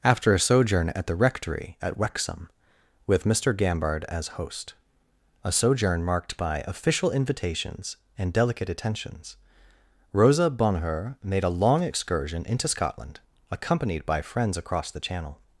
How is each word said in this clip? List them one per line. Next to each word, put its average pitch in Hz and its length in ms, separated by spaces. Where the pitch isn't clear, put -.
After 120 300
a 92 60
sojourn 101 500
at - 160
the 85 100
Rectory 90 640
at 90 160
Wexham, 85 540
with 95 180
Mister 110 300
Gambard 82 520
as 82 240
host, - 440
a 92 80
sojourn 107 520
marked 87 340
by 78 280
official - 460
invitations - 840
and 92 160
delicate 120 340
attentions, - 680
Rosa 143 380
Bonheur 101 720
made 95 220
a 90 100
long 117 300
excursion 82 640
into 120 200
Scotland, - 520
accompanied 104 560
by 78 160
friends 110 340
across 85 320
the - 100
Channel. 85 380